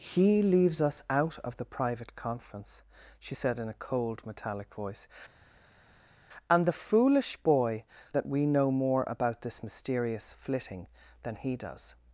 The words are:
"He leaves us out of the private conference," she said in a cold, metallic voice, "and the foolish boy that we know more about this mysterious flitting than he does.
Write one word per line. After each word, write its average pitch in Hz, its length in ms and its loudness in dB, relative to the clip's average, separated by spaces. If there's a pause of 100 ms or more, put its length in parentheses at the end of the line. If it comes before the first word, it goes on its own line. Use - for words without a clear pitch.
"He 208 400 4
leaves 180 400 4
us 147 300 2
out 151 320 0
of 120 140 -8
the 123 80 -6
private 120 500 -4
conference," - 680 -8 (380)
she - 160 -8
said 120 260 0
in 113 80 -6
a - 160 -10
cold, 117 420 -4
metallic 104 480 -8
voice, 101 360 -8 (1400)
"and 170 160 6
the 165 140 0
foolish 262 560 4
boy 123 500 2 (280)
that 139 160 0
we 143 180 0
know 143 240 4
more 131 340 2
about 120 360 -2
this - 240 -6
mysterious 117 720 -4
flitting 101 540 -6 (340)
than 110 140 -8
he 127 200 -4
does. - 380 -10 (200)